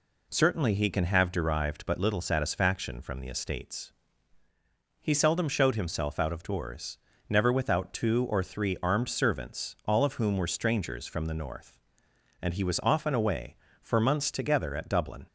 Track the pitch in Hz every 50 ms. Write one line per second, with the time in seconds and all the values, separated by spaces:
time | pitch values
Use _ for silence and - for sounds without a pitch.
0 | _ _ _ _ _ _ - - 156 175 - 165 147 117 101 101 104 101 - 101
1 | 90 85 104 92 92 90 - 90 80 80 78 76 76 73 76 - - - - -
2 | 92 107 104 90 - - 87 76 76 - - - 98 92 95 - - - 60 62
3 | - - 67 65 65 64 64 - - - 71 62 60 _ - - - - _ _
4 | _ _ _ _ _ _ - - _ _ _ _ _ _ _ _ _ _ _ _
5 | _ - 151 - - 156 165 170 170 147 - - 135 135 117 110 92 82 - -
6 | 76 73 - - 82 80 85 85 - - 101 85 64 58 60 - - - - _
7 | _ _ _ _ _ - 104 104 104 123 123 131 127 - 92 90 - - - -
8 | - 113 113 120 127 - - 98 90 - - 107 104 98 92 - - 90 95 110
9 | 123 - - - 139 120 90 69 60 60 - - - - - _ _ - 107 113
10 | 139 139 - - 117 104 101 95 87 82 - - - 113 117 107 - - 60 60
11 | - - - 80 80 80 78 80 76 64 58 - - - _ _ _ _ _ _
12 | _ _ _ _ _ _ _ _ - 90 87 87 95 90 85 - - 113 139 156
13 | - 156 139 120 107 107 85 65 58 62 - _ _ _ _ _ _ - - 113
14 | 110 127 147 151 - - - - 117 143 151 127 85 71 69 78 85 - 101 90
15 | 80 - - 65 - _